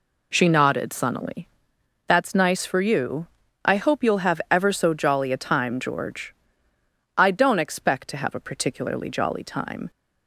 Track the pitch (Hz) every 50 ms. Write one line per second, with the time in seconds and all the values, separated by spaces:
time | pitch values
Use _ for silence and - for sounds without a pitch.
0 | _ _ _ _ _ _ - - 180 175 160 151 143 139 135 123 - - - -
1 | - 123 - - - - - - 170 _ _ _ _ _ _ _ _ _ _ _
2 | _ - 175 175 175 - - 190 185 180 185 - - - - 185 190 214 226 156
3 | 127 - - 151 170 - _ _ _ _ _ _ _ - 190 202 - 302 302 -
4 | - 226 202 196 175 185 170 160 - _ 170 185 185 202 196 - - 170 160 151
5 | - 147 139 139 135 131 127 135 - - 165 143 123 123 120 127 - - - 82
6 | - - - - - - _ _ _ _ _ _ _ _ _ _ _ _ _ _
7 | _ _ _ - 180 202 185 - 277 277 226 175 151 - - - _ 170 139 -
8 | - - - 139 - - - 110 _ - 139 - - 143 - - 127 - - -
9 | - - 135 - - - - - - - - - - - - - - 175 _ _
10 | _ _ _ _ _